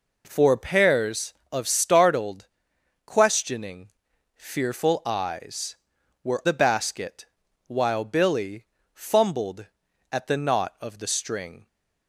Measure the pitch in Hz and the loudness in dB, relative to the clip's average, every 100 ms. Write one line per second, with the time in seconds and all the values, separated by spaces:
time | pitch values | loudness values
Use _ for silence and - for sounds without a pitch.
0 | _ _ - - 143 123 - 190 196 131 | _ _ -10 4 4 4 0 2 4 4
1 | 110 110 - _ _ 135 113 - - 170 | 0 -6 -10 _ _ -6 -2 -2 4 6
2 | 180 143 104 98 - _ _ _ _ _ | 6 2 -4 -10 -20 _ _ _ _ _
3 | _ - 214 - - 120 104 90 98 _ | _ 4 4 4 -4 -8 -8 -14 -20 _
4 | _ _ _ _ - - 123 123 156 165 | _ _ _ _ -8 -4 -4 0 0 0
5 | - 107 92 82 - - - - _ _ | -2 -4 -4 -8 -12 -12 -12 -14 _ _
6 | _ _ 123 123 170 151 135 110 - - | _ _ -6 -2 -2 2 2 2 -4 -8
7 | 90 - - _ _ _ _ 123 120 110 | -12 -12 -20 _ _ _ _ -2 0 -2
8 | 110 156 185 135 98 104 _ _ _ _ | -2 0 0 0 -6 -12 _ _ _ _
9 | - 214 220 131 101 95 104 _ _ _ | 2 2 2 -2 -6 -8 -18 _ _ _
10 | _ 135 - 143 143 117 92 _ 117 104 | _ -8 -2 -2 2 0 0 _ -14 -10
11 | 107 - - 107 87 87 _ _ _ _ | -6 -6 -4 -8 -8 -16 _ _ _ _